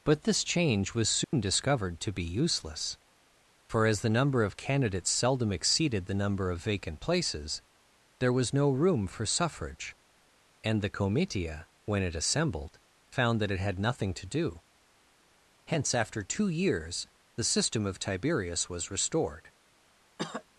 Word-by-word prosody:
But 150 0 +3
this 215 -4 +3
change 115 - +2
was 115 -2 +3
soon 155 - +2
discovered 95 - +1
to 105 +5 -4
be 95 - -4
useless, 85 - -1 0.7
for 110 -1 +2
as 110 -3 +3
the 115 - +1
number 125 +1 +4
of 100 - -3
candidates 115 -10 +1
seldom 120 -3 +2
exceeded 105 - +3
the 95 - -3
number 100 -1 -1
of 85 -1 -5
vacant 95 -8 -4
places, 145 - -1 0.6
there 125 -1 +3
was 125 -3 +1
no 140 0 +4
room 150 - +3
for 110 +4 -6
suffrage, 120 - -2 0.7
and 110 -1 +1
the 105 - -1
comitia, 95 - -2 0.2
when 100 -2 0
it 90 -3 -3
assembled, 80 - 0 0.3
found 115 -3 +2
that 105 -1 -1
it 100 - -2
had 100 -1 -2
nothing 110 -1 -1
to - - -10
do. 95 - -3 1.1
Hence - - +1
after 110 - -1
two 210 - 0
years, 95 - -1 0.3
the 115 - -3
system 120 - +3
of 95 -1 -5
Tiberius 95 - -1
was 85 -2 -5
restored. - - -1
105 Hz, 150 wpm, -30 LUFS, 95-135 Hz, 1.1 s, number